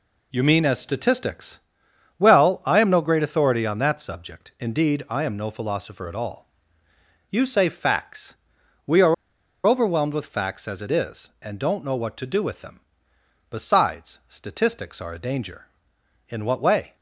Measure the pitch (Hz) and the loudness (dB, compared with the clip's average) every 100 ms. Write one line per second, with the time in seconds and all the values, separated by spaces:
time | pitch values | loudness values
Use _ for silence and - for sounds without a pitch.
0 | _ _ _ 123 143 160 156 123 - 139 | _ _ _ 0 4 4 4 0 -2 0
1 | - 247 104 - - - _ _ _ _ | 0 0 -2 -8 -18 -20 _ _ _ _
2 | _ _ 208 165 156 185 - 175 214 180 | _ _ 6 8 6 2 2 2 4 2
3 | 156 160 151 165 139 117 110 104 143 151 | 2 0 0 2 2 2 0 0 -2 -2
4 | - 82 - - - _ 117 113 160 147 | -8 -10 -12 -18 -20 _ -4 0 0 0
5 | - 123 151 104 107 - 107 101 - 98 | -4 -4 -4 -4 -6 -6 -4 -4 -6 -12
6 | 87 95 117 - _ _ _ _ _ _ | -10 -6 -8 -10 _ _ _ _ _ _
7 | _ _ _ 202 254 208 180 - 135 104 | _ _ _ -2 0 2 2 0 0 0
8 | - - - _ _ _ _ _ - 170 | -4 -16 -16 _ _ _ _ _ 0 4
9 | 175 160 _ _ _ _ 196 254 220 170 | 4 2 _ _ _ _ 2 2 2 2
10 | 147 147 - - 95 95 - 95 104 156 | 0 -2 -4 -4 -4 -6 -10 -8 -2 -2
11 | 87 - - _ 110 101 143 202 139 131 | -2 -8 -18 _ -12 -4 -4 -4 -4 -4
12 | 113 - 131 190 170 - - - _ _ | -4 -6 -4 -2 -2 -8 -18 -20 _ _
13 | _ _ _ _ _ 113 - 196 110 80 | _ _ _ _ _ -10 2 4 4 -2
14 | - - _ - 104 - 226 - 87 - | -16 -20 _ -14 -12 -2 -2 -2 -12 -10
15 | 85 85 123 135 101 - - _ _ _ | -10 -8 -4 -4 -6 -12 -20 _ _ _
16 | _ _ _ 113 104 127 151 202 - _ | _ _ _ -6 -2 0 0 0 -4 _